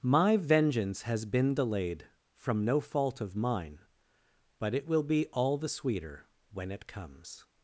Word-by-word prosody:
My 155 +12 +6
vengeance 150 - +3
has 115 -1 -2
been 125 +5 +2
delayed 100 - -2 0.3
from 105 -1 -2
no 135 +6 +3
fault 140 -3 -2
of 100 -3 -6
mine, 105 -10 -2 0.8
but 105 +1 -3
it 140 +3 -2
will 160 -2 +2
be 155 +1 +1
all 130 +3 0
the 155 +1 -4
sweeter 90 - -4 0.3
when 95 0 -7
it 100 - -11
comes. 85 -10 -13
125 Hz, 155 wpm, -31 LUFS, 100-145 Hz, 0.8 s, My